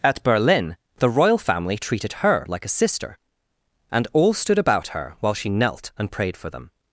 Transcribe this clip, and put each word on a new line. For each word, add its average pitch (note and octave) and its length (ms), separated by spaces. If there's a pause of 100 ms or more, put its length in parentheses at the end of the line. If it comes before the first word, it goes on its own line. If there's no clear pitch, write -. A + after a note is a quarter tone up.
At C#3 200
Berlin, A2+ 520 (220)
the B2 120
royal E3+ 280
family F2+ 400
treated - 360
her G3 340
like F2 180
a - 40
sister, - 480 (760)
and A#2+ 220
all F3+ 200
stood G#3 260
about G#2+ 300
her C#2+ 300
while G#2+ 140
she G#2 160
knelt G#2 500
and G#2 120
prayed F#2 260
for E2+ 120
them. B1 220 (220)